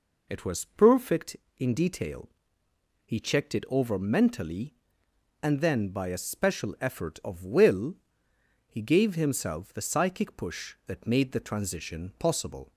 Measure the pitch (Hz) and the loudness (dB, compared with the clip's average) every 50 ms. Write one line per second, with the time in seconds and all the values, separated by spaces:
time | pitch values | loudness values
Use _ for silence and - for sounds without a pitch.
0 | _ _ _ _ _ _ 101 - - 95 87 - - _ _ - 208 226 254 254 | _ _ _ _ _ _ -10 -6 -6 -6 -6 -6 -8 _ _ 8 8 8 8 8
1 | 254 - 175 160 - - - - _ _ _ _ 135 127 117 139 170 180 180 - | 4 0 -2 -2 -2 -8 -16 -16 _ _ _ _ -2 0 2 2 0 0 0 -4
2 | 92 76 69 - - _ _ _ _ _ _ _ _ _ _ _ _ _ _ _ | -8 -8 -8 -10 -14 _ _ _ _ _ _ _ _ _ _ _ _ _ _ _
3 | _ _ 117 107 - - - 147 - _ - 107 - - 131 135 127 117 104 92 | _ _ -6 -4 -2 0 0 0 0 _ -4 -4 -4 0 0 0 0 0 -2 -2
4 | 95 101 117 185 247 240 240 - 90 80 85 95 123 147 _ _ _ _ _ _ | 0 0 2 4 4 2 2 -2 -6 -6 -4 -6 -8 -8 _ _ _ _ _ _
5 | _ _ _ _ _ _ _ _ - 151 147 139 156 165 147 117 104 95 92 101 | _ _ _ _ _ _ _ _ 0 0 0 2 2 2 2 2 0 -2 -4 -4
6 | 92 90 90 92 - - - _ - 196 185 - - 107 - _ 131 131 - - | -4 -4 -4 -6 -6 -10 -4 _ 0 0 0 0 -6 -8 -6 _ -6 -6 -4 -4
7 | 90 80 - - - 110 92 85 92 92 110 170 214 185 104 92 107 151 196 _ | -8 -8 -8 -8 -12 -10 -10 -10 -10 -2 4 6 6 6 6 2 -2 -6 -8 _
8 | _ _ _ _ _ _ _ _ _ _ _ _ _ _ _ 120 107 - 151 185 | _ _ _ _ _ _ _ _ _ _ _ _ _ _ _ -8 0 4 4 4
9 | 226 214 175 160 156 143 127 - - 95 78 80 98 - _ 107 - - - 147 | 4 4 0 0 0 0 0 -2 -4 -4 -6 -6 -10 -10 _ -10 -8 -2 0 0
10 | 175 190 185 - 214 - _ - - 87 - - - - - _ _ - 95 - | 0 0 0 -4 -6 -6 _ -8 -8 -8 -8 -8 -12 -14 -16 _ _ -10 -10 -8
11 | - 110 117 131 139 131 - 117 - - 110 104 101 95 - 82 - - 87 82 | -2 0 2 2 2 2 -2 -6 -4 -4 -4 -4 -4 -4 -6 -8 -8 -10 -8 -8
12 | 87 98 - _ - 165 151 - - - 67 67 65 - _ | -10 -10 -10 _ -2 0 0 0 -6 -8 -10 -12 -16 -16 _